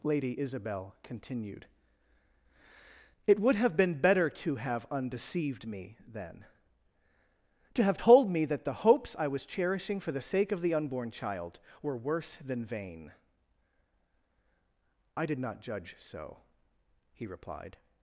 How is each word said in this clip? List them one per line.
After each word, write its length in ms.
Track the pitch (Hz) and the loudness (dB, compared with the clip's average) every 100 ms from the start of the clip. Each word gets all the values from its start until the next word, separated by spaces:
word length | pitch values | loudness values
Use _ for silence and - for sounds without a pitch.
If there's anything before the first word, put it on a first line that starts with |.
Lady 360 | 156 151 131 127 | 0 0 -2 -4
Isabel 560 | 139 127 104 98 95 - | -6 -6 -6 -6 -8 -16
continued, 640 | - 117 - 123 104 - - _ _ _ _ _ _ _ _ _ - - - - - _ - | -14 -12 -8 -8 -6 -10 -16 _ _ _ _ _ _ _ _ _ -20 -20 -20 -20 -20 _ 4
"It 120 | 202 | 6
would 160 | 220 | 6
have 220 | 208 240 160 | 4 2 4
been 240 | 185 147 | 2 4
better 280 | 175 190 160 | 4 4 2
to 260 | - 170 | 0 -4
have 300 | 131 131 120 - | -2 -2 -4 -2
undeceived 760 | 139 127 123 - 180 147 120 113 | -4 -4 -6 -4 -2 -4 -6 -8
me 300 | 101 92 110 - | -10 -12 -18 -12
then; 380 | 110 90 - - _ _ _ _ _ _ _ _ _ _ _ _ | -10 -10 -14 -20 _ _ _ _ _ _ _ _ _ _ _ _
to 100 | - | 2
have 140 | 202 | 2
told 360 | 190 220 254 220 | 4 10 10 10
me 140 | 170 | 0
that 200 | 151 147 | 0 0
the 80 | - | -2
hopes 420 | 120 220 269 - - | 2 6 6 4 -4
I 80 | 151 | -2
was 160 | 135 | -2
cherishing 560 | - - 180 190 - 196 | -6 -2 -2 -2 -4 -4
for 120 | 175 | -4
the 80 | 135 | -4
sake 320 | - 190 202 | 0 0 0
of 80 | 185 | 0
the 140 | 170 | 0
unborn 360 | 156 147 127 117 | 0 0 -4 -6
child 500 | - 113 95 85 - - - | -6 -6 -4 -6 -10 -20 -8
were 140 | 147 127 | -6 -4
worse 400 | 127 165 156 - | -2 -4 -4 -12
than 280 | 135 123 | -6 -6
vain." 480 | 110 110 95 82 80 - _ _ _ _ _ _ _ _ _ _ _ _ _ _ _ _ _ _ _ - | -4 -6 -8 -12 -16 -20 _ _ _ _ _ _ _ _ _ _ _ _ _ _ _ _ _ _ _ -6
"I 100 | 156 | -4
did 120 | 143 | -2
not 220 | 123 110 | -4 -8
judge 360 | 123 101 90 - | -8 -8 -10 -16
so," 400 | - 85 76 - _ _ _ _ _ _ _ | -14 -12 -12 -14 _ _ _ _ _ _ _
he 140 | _ 110 | _ -12
replied. 520 | 87 - 76 95 - _ _ | -10 -10 -12 -12 -18 _ _